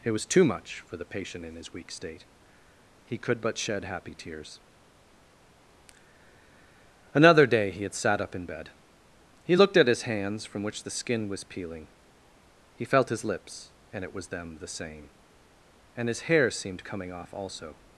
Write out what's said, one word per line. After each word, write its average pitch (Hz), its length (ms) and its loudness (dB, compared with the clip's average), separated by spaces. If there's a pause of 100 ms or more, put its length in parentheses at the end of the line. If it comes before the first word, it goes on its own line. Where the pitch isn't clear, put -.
It 117 80 -2
was 107 140 -2
too - 180 6
much 95 360 0
for - 180 -14
the 82 80 -10
patient 90 400 -10
in 82 100 -14
his 82 180 -16
weak 87 180 -14
state; 82 340 -12 (800)
he 117 140 -8
could 117 200 -2
but 110 200 -4
shed 101 260 -4
happy 92 300 -10
tears. 78 440 -14 (2500)
Another 156 340 10
day 107 240 2
he 95 120 -8
had 98 120 -6
sat 104 260 2
up 92 120 -4
in 90 140 -8
bed. 80 240 -12 (720)
He 180 140 2
looked 196 200 6
at 160 120 10
his 117 160 2
hands, 107 420 -4
from 104 180 -8
which 107 200 -6
the - 100 -10
skin 110 360 -4
was 98 160 -8
peeling; 82 440 -12 (840)
he 120 100 -8
felt 127 280 2
his 113 140 -4
lips, - 460 -6 (220)
and 98 120 -8
it 76 80 -12
was 90 180 -10
them 85 280 -10
the 80 80 -12
same; 76 460 -12 (840)
and 120 120 -4
his 117 140 -4
hair 147 280 4
seemed 92 320 -8
coming 90 300 -10
off 87 200 -14
also. 92 440 -12 (220)